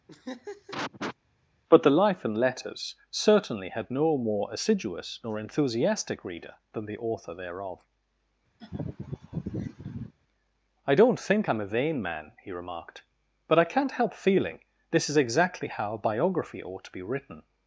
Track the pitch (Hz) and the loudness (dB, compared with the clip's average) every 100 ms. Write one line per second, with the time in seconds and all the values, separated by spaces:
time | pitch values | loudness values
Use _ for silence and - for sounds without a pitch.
0 | - 156 254 247 - 392 - 403 - - | -20 -18 -14 -12 -12 -14 -12 -8 -8 -6
1 | - - _ _ _ _ _ 160 151 147 | -8 -8 _ _ _ _ _ 6 6 4
2 | 208 180 117 107 127 127 - - - - | 2 0 -4 0 0 -2 -12 -12 -14 -16
3 | _ - - 214 - 110 92 113 107 131 | _ 0 4 4 4 -6 -6 -8 -4 0
4 | 160 143 113 104 104 110 - 208 104 85 | 2 2 0 0 -2 -2 2 2 0 -6
5 | - - 117 107 107 - 139 113 170 214 | -10 -10 -6 -6 -2 0 2 2 2 0
6 | - 113 101 85 - - _ 117 104 104 | -4 -6 -6 -10 -12 -20 _ -8 -8 -6
7 | 117 110 - 87 90 90 98 85 _ _ | -4 -4 -6 -10 -8 -8 -8 -10 _ _
8 | _ _ _ _ _ _ - - - - | _ _ _ _ _ _ -14 -10 -10 -10
9 | - - - - - - - - - - | -12 -12 -10 -10 -8 -8 -8 -10 -12 -10
10 | - _ _ _ _ _ _ _ - 143 | -12 _ _ _ _ _ _ _ 2 6
11 | 240 165 - 208 175 113 101 110 147 131 | 6 4 0 0 2 -2 0 0 0 -2
12 | 95 80 76 - 101 87 87 85 - - | -4 -6 -10 -16 -10 -8 -8 -10 -12 -20
13 | _ _ _ _ - 160 165 269 277 - | _ _ _ _ 4 6 6 2 0 0
14 | 196 - 190 190 92 80 _ _ _ 160 | 0 2 4 4 2 -6 _ _ _ 0
15 | - 147 120 123 180 - - - 104 110 | 4 2 4 4 2 0 -8 -4 -4 0
16 | 113 110 175 170 - 92 90 92 - 90 | 0 2 2 0 -4 -8 -10 -12 -12 -10
17 | 92 135 - 78 _ _ | -6 -6 -6 -18 _ _